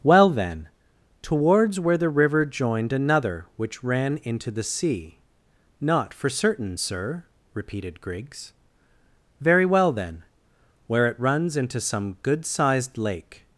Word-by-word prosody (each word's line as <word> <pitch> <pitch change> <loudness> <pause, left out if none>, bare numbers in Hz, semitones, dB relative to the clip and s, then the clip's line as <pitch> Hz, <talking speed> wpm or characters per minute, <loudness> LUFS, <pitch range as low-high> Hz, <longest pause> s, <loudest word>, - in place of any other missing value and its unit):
"Well, 185 +6 +9
then, 85 - -4 0.5
towards 190 +7 +3
where 175 -1 +2
the 170 -1 +1
river 150 +1 +4
joined 115 -4 -2
another 135 - +1
which 110 +2 -7
ran 130 +3 -1
into 115 +1 -6
the 110 -1 -5
sea." 110 - -3 0.6
"Not 160 +2 0
for 140 - -4
certain, 130 - -1
sir," 130 - -5 0.3
repeated 100 -4 -10
Griggs. 100 +11 -11 0.9
"Very 175 +4 +6
well, 185 -2 +5
then, 85 - -8 0.6
where 120 +1 +3
it 120 0 -4
runs 150 +5 0
into 125 -3 -3
some 100 -2 -3
good 150 +4 -1
sized 135 -5 0
lake." 105 -7 -7
130 Hz, 135 wpm, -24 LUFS, 105-155 Hz, 0.9 s, Well